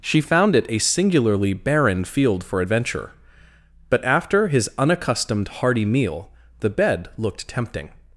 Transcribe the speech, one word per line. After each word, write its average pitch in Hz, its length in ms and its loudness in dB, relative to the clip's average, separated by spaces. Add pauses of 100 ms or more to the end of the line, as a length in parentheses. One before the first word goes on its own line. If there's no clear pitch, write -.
She - 180 0
found 175 360 2
it 113 120 4
a 113 120 -2
singularly 110 720 2
barren 101 540 0
field 110 360 0
for 92 200 -2
adventure, 107 540 -2 (760)
but 117 140 2
after 170 440 2
his 135 300 0
unaccustomed 127 720 -2
hearty 123 380 -2
meal 104 440 -2 (300)
the 107 100 0
bed 110 480 -2
looked 110 300 -6
tempting. 92 420 -8 (260)